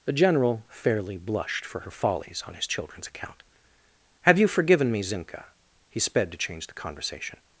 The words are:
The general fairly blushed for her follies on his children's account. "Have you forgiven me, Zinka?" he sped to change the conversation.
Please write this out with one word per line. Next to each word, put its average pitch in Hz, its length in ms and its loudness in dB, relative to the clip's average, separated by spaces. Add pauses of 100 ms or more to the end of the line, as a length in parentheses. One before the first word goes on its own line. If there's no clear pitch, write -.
The 143 80 -2
general 139 540 4
fairly 104 500 -2
blushed 95 480 -4
for - 160 -8
her 98 100 -14
follies - 560 -2
on 85 80 -14
his - 100 -6
children's - 420 -8
account. - 360 -14 (760)
"Have 175 180 8
you 208 80 8
forgiven 160 440 4
me, 107 100 0
Zinka?" 95 440 -8 (440)
he - 100 -8
sped 101 320 0
to 82 60 -12
change - 300 -8
the - 60 -20
conversation. - 640 -10 (200)